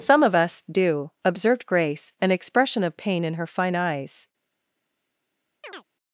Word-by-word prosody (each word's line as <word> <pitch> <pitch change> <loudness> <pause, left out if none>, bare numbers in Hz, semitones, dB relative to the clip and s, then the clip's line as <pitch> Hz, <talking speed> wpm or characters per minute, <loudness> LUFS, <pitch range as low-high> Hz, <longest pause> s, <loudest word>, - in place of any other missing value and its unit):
"Some 285 +2 +6
of 235 -8 +4
us 170 0 +1
do," 160 -4 0
observed 210 +7 +1
Grace, 160 -5 -1
an 190 0 +2
expression 245 +5 +1
of 170 -2 -3
pain 185 -5 -2
in 160 0 -3
her 170 0 -5
fine 185 +1 -2
eyes. 160 -6 -4
180 Hz, 135 wpm, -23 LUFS, 165-195 Hz, -, Some